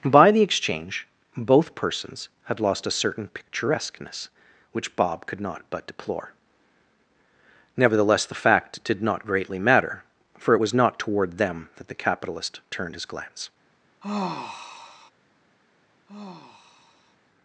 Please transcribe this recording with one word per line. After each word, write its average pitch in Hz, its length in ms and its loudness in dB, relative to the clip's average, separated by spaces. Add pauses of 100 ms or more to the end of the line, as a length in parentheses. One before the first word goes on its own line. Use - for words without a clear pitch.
By 143 280 10
the 220 100 4
exchange 90 680 -2 (300)
both 131 380 4
persons - 520 -6 (180)
had 113 140 -4
lost 101 280 0
a 98 40 -2
certain 104 360 -4
picturesqueness - 1000 -6 (420)
which - 240 -8
Bob 87 300 0
could - 140 -10
not 95 300 -8
but 85 180 -8
deplore. - 460 -8 (1400)
Nevertheless 107 480 4
the - 100 -14
fact - 480 0
did 101 180 -2
not 104 240 -2
greatly 95 340 -4
matter, 104 440 2 (340)
for - 180 4
it 104 60 2
was 107 140 0
not 123 260 2
toward 98 380 -2
them 87 400 -4
that - 100 -18
the - 80 -14
capitalist - 680 -6 (100)
turned 85 240 -8
his - 120 -12
glance. - 440 -14 (4000)